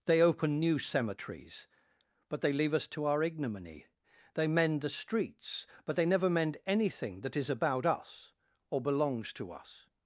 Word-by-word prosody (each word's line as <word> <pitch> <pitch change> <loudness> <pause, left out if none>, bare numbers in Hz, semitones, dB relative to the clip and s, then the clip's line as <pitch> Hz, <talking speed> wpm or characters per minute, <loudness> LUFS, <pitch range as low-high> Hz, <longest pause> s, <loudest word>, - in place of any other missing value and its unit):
They 165 -2 +6
open 155 -3 +4
new 160 -2 +3
cemeteries, 110 -10 -4 0.6
but - - -5
they - - +3
leave 150 +2 +1
us 155 - +2
to 150 -1 -4
our 145 +1 +3
ignominy. 110 - -4 0.5
They 160 0 +1
mend 160 -2 +3
the 150 - -2
streets, 225 +10 -3 0.2
but - - -2
they 170 - +3
never 185 +1 +4
mend 160 -3 +1
anything 195 - 0
that 135 - -6
is 145 -1 -1
about 130 -1 +1
us - - -2 0.4
or 140 - -1
belongs 140 -4 0
to - - -9
us. - - -16
150 Hz, 165 wpm, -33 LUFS, 140-165 Hz, 0.6 s, They